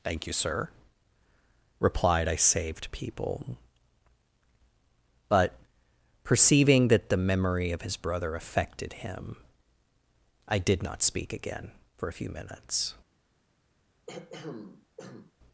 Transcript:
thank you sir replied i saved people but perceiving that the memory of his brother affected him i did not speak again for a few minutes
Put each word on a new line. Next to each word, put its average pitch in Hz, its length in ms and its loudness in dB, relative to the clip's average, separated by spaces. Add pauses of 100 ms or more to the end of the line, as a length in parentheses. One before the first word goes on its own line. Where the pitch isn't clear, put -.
thank 85 240 -4
you 80 60 -6
sir - 360 -4 (1080)
replied 85 500 4
i 82 80 0
saved - 560 0
people - 640 -6 (1700)
but 92 240 4 (720)
perceiving 135 680 6
that 107 200 4
the 101 80 2
memory 92 540 0
of 85 100 -6
his 98 140 -6
brother 85 400 -4
affected - 580 -4
him - 440 -12 (1080)
i 110 100 0
did 95 260 2
not - 180 -6
speak - 300 -2
again - 400 -10 (240)
for - 140 -6
a 85 40 -6
few - 180 -8
minutes - 680 -8 (2500)